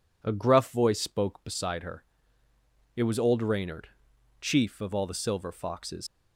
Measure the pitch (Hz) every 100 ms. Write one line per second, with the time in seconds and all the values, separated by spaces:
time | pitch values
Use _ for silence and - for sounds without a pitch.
0 | _ _ - 107 120 131 123 120 117 104
1 | - - 101 - - - 92 87 87 82
2 | _ _ _ _ _ _ _ _ _ -
3 | 117 110 120 120 110 104 92 80 - _
4 | _ _ _ _ - 147 113 - 104 101
5 | 95 85 - 98 90 - 87 85 - 82
6 | - _ _